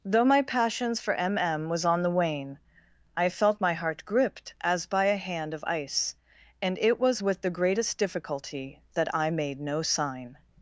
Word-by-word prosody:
Though 225 +4 +4
my 275 +1 +7
passions 235 -3 0
for 215 -4 0
M 180 +3 -1
M 160 -2 0
was 170 +1 -1
on 170 0 +4
the 175 - +2
wane, 150 -6 -1 0.6
I 175 +2 +3
felt 210 +3 +2
my 180 -2 +3
heart 160 -1 -3
gripped 240 +1 -1
as 175 -1 0
by 195 0 +2
a 200 +1 +4
hand 170 -5 -5
of 155 - -8
ice, 150 - -1 0.5
and 185 -1 -1
it 230 +2 +4
was 255 -3 +2
with 195 -1 -1
the 185 - 0
greatest 185 +6 +1
difficulty 145 -7 -5
that 165 -2 +1
I 155 0 +1
made 145 -4 -3
no 145 +2 -3
sign. 135 -4 -1
175 Hz, 185 wpm, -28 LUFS, 155-205 Hz, 0.6 s, my